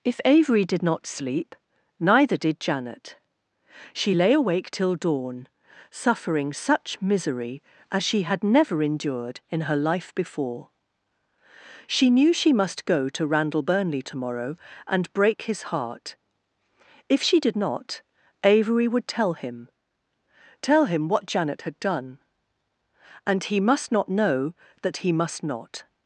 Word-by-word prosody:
If 245 Hz, -1 st, -2 dB
Avery 265 Hz, -8 st, +6 dB
did 180 Hz, -1 st, -2 dB
not 165 Hz, -2 st, -1 dB
sleep, 130 Hz, -2 st, -5 dB, 0.4 s
neither 210 Hz, +12 st, +5 dB
did 160 Hz, -2 st, -1 dB
Janet. 130 Hz, -8 st, -6 dB, 0.8 s
She 195 Hz, -3 st, +1 dB
lay 180 Hz, +4 st, +4 dB
awake 195 Hz, -, +2 dB
till 185 Hz, -2 st, 0 dB
dawn, 130 Hz, -6 st, -4 dB, 0.4 s
suffering 160 Hz, -, -1 dB
such 285 Hz, -, -1 dB
misery 145 Hz, -10 st, -2 dB, 0.3 s
as 195 Hz, -, 0 dB
she 205 Hz, +3 st, +1 dB
had 195 Hz, +2 st, -2 dB
never 215 Hz, -, +3 dB
endured 145 Hz, -5 st, -3 dB
in 165 Hz, -1 st, -3 dB
her 155 Hz, -1 st, -1 dB
life 160 Hz, +4 st, -2 dB
before. 145 Hz, -9 st, -5 dB, 1.2 s
She 260 Hz, -2 st, +4 dB
knew 270 Hz, +7 st, +6 dB
she 335 Hz, -3 st, +4 dB
must 195 Hz, -7 st, -1 dB
go 145 Hz, -8 st, +1 dB
to 160 Hz, +3 st, -3 dB
Randall 155 Hz, 0 st, 0 dB
Burnley 175 Hz, -4 st, 0 dB
tomorrow 125 Hz, 0 st, -7 dB, 0.3 s
and 185 Hz, -3 st, -1 dB
break 205 Hz, +2 st, +2 dB
his 220 Hz, -3 st, -5 dB
heart. -, -, -7 dB, 0.9 s
If 275 Hz, -, +3 dB
she 350 Hz, -4 st, +5 dB
did 235 Hz, -7 st, 0 dB
not, 205 Hz, -2 st, -4 dB, 0.4 s
Avery 220 Hz, +4 st, +5 dB
would 245 Hz, 0 st, -1 dB
tell 215 Hz, -7 st, 0 dB
him 120 Hz, -5 st, -11 dB, 0.9 s
tell 300 Hz, +2 st, +5 dB
him 160 Hz, -, -1 dB
what 205 Hz, +1 st, 0 dB
Janet 170 Hz, -8 st, -2 dB
had 150 Hz, -, -10 dB
done. 135 Hz, -10 st, -4 dB, 1.1 s
And 195 Hz, -2 st, 0 dB
he 205 Hz, -1 st, 0 dB
must 260 Hz, +8 st, +2 dB
not 205 Hz, -4 st, +1 dB
know 190 Hz, -8 st, 0 dB, 0.3 s
that 190 Hz, -, -3 dB
he 180 Hz, -2 st, 0 dB
must 165 Hz, 0 st, -2 dB
not. 135 Hz, -8 st, -8 dB
180 Hz, 140 wpm, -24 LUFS, 150-215 Hz, 1.2 s, Avery